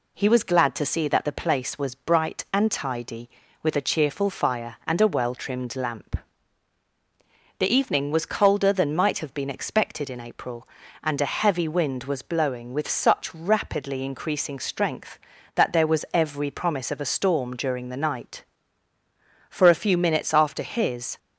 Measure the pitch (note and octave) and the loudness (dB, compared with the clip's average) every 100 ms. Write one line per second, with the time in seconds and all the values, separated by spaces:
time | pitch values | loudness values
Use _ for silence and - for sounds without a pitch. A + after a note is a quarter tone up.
0 | _ - G3+ A3+ - F3 C#3+ - C#3+ E3 | _ 0 4 4 4 4 4 2 -4 -2
1 | D3+ C3+ D3+ - E3+ C#3 B2+ - C#3 - | 0 0 0 -4 -2 -2 -2 -6 -6 -6
2 | - E3 D#3+ - - G3+ A3 - C#3 A#2+ | 2 2 2 -8 -4 0 0 0 -4 -4
3 | A#2 A#2 A#2+ - _ _ D#3+ D3 - D#3+ | -6 -10 -12 -20 _ _ 0 0 -2 0
4 | D3 - G3+ - C#3 B2 A#2 - - E3+ | 0 0 -4 0 -2 -2 -8 -8 -4 2
5 | G#3+ C#3+ A#2+ B2+ - B2+ B2 C3 B2 A2+ | 4 4 0 -2 -6 -6 -4 -4 -6 -6
6 | - - _ _ _ _ _ _ _ _ | -6 -6 _ _ _ _ _ _ _ _
7 | _ _ _ _ _ _ F#3 B3+ C#4+ C#3+ | _ _ _ _ _ _ 2 2 2 -2
8 | C#3+ D#3 - - G3+ G3+ G3 F#3+ D3 D#3+ | 0 -2 -2 4 4 6 2 2 0 2
9 | G3+ G#3+ D3 - C#3 B2+ - - - - | 0 0 -6 -6 -6 -6 -2 0 0 -6
10 | C3+ B2 A#2+ - C3 A#2+ - - - - | -8 -8 -12 -12 -10 -10 -14 -20 -20 -6
11 | D#3 C#3+ C#3 - G#3+ F3 D#3+ E3 D3+ C3 | -4 -2 -2 2 2 2 0 0 0 -2
12 | B2+ C#3 - E3 D3+ B2 A#2+ C3+ - - | -4 -6 -2 0 0 -2 -4 -6 -4 0
13 | A#3+ - - D#3+ E3+ G#3+ - D#3 C3+ C3+ | 2 2 -2 -8 0 0 0 -6 -4 -4
14 | C3+ C3 - D3 - C#3 - - G3 B2+ | -4 -6 -6 -4 -6 -6 -8 -2 -2 -2
15 | - - - - - - D#3+ E3 D#3+ D#3 | -12 -20 -20 -20 -6 0 2 4 2 2
16 | - E3+ D#3 C#3+ C#3+ - F3 C#3+ B2 C#3 | 2 0 0 -2 -4 -2 -2 -2 -4 -6
17 | C#3+ - G3 D#3+ B2 B2 C#3 B2+ B2 B2+ | -4 0 2 2 0 -4 -4 -4 -6 -2
18 | D#3 B2 - - _ _ _ _ _ _ | -2 -2 -10 -18 _ _ _ _ _ _
19 | _ _ _ _ _ - F3+ E3 G#3+ F3 | _ _ _ _ _ 6 6 6 2 2
20 | F3 D#3 - D3+ D3+ - C#3 - F3 B2 | 2 0 2 2 2 -2 -6 -2 -2 -2
21 | - - _ | -10 -14 _